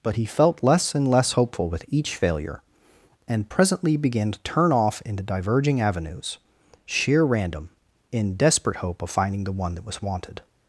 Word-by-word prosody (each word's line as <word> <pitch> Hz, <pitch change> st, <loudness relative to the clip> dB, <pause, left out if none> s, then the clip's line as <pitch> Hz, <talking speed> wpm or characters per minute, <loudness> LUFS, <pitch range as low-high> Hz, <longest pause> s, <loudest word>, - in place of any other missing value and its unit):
But 110 Hz, -2 st, -2 dB
he 115 Hz, -1 st, -1 dB
felt 155 Hz, +10 st, +3 dB
less 170 Hz, 0 st, +4 dB
and 140 Hz, -2 st, +2 dB
less 125 Hz, 0 st, +4 dB
hopeful 120 Hz, -9 st, 0 dB
with 85 Hz, +1 st, -7 dB
each 150 Hz, +2 st, -1 dB
failure, 80 Hz, -1 st, -3 dB, 0.6 s
and 110 Hz, -3 st, -3 dB
presently 185 Hz, -, +2 dB
began 120 Hz, -7 st, -1 dB
to 100 Hz, -, -8 dB
turn 165 Hz, +7 st, +2 dB
off 110 Hz, -4 st, +2 dB
into 100 Hz, -4 st, -7 dB
diverging 115 Hz, +9 st, 0 dB
avenues 85 Hz, -7 st, -4 dB, 0.5 s
sheer 155 Hz, +5 st, +3 dB
random, 90 Hz, -, -2 dB, 0.4 s
in 105 Hz, -5 st, -2 dB
desperate 135 Hz, -6 st, +3 dB
hope 90 Hz, -1 st, -7 dB
of 85 Hz, -, -7 dB
finding 100 Hz, +2 st, -1 dB
the 95 Hz, -, -5 dB
one 90 Hz, -2 st, -4 dB
that 90 Hz, +6 st, -13 dB
was 105 Hz, +1 st, -9 dB
wanted. 95 Hz, -3 st, -7 dB
105 Hz, 175 wpm, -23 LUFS, 95-140 Hz, 0.6 s, less